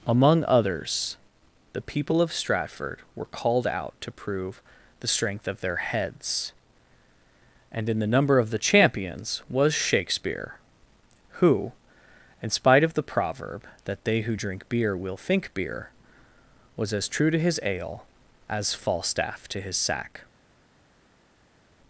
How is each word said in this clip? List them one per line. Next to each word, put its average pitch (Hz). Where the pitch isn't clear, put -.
Among 135
others, -
the 104
people 160
of 165
Stratford 80
were -
called 120
out 85
to -
prove 95
the -
strength 101
of 101
their 90
heads; -
and 113
in 110
the 107
number 135
of 113
the 110
champions 107
was 143
Shakespeare, -
who, 123
in 113
spite 131
of 160
the -
proverb -
that 98
"they 113
who 110
drink 98
beer 113
will 92
think -
beer," 80
was 110
as 101
true 156
to 160
his 170
ale 90
as 104
Falstaff -
to 101
his 95
sack. -